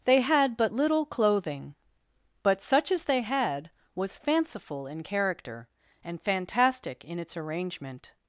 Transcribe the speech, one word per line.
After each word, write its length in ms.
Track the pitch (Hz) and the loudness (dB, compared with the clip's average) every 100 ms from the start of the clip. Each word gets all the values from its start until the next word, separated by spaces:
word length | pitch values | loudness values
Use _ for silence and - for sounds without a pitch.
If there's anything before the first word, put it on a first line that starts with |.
They 160 | - 262 | 6 4
had 360 | 247 302 269 226 | 6 4 4 2
but 160 | 226 | 0
little 340 | 226 302 311 | 2 2 2
clothing, 720 | 302 - 208 208 175 143 139 - _ _ _ _ _ _ | 0 2 2 2 -2 -8 -12 -16 _ _ _ _ _ _
but 180 | 196 196 | 0 0
such 280 | - 269 - | 2 2 2
as 140 | 359 | -2
they 160 | - 262 | 0 -2
had 480 | 220 277 208 143 160 _ _ | 0 0 0 -2 -8 _ _
was 220 | - 190 - | -6 -6 -4
fanciful 720 | - 320 320 - - 143 135 | 0 0 0 -6 -8 -8 -6
in 160 | 156 | -10
character 680 | 156 202 196 175 - 117 117 _ _ _ | -4 0 0 -2 -8 -12 -14 _ _ _
and 180 | 165 170 | -10 -6
fantastic 840 | - 190 180 233 254 254 156 123 | -2 -2 -2 2 2 2 -10 -10
in 140 | 139 170 | -8 -8
its 180 | 170 170 | -6 -8
arrangement. 760 | 156 160 180 - 135 127 - _ | -6 -4 -6 -8 -12 -12 -18 _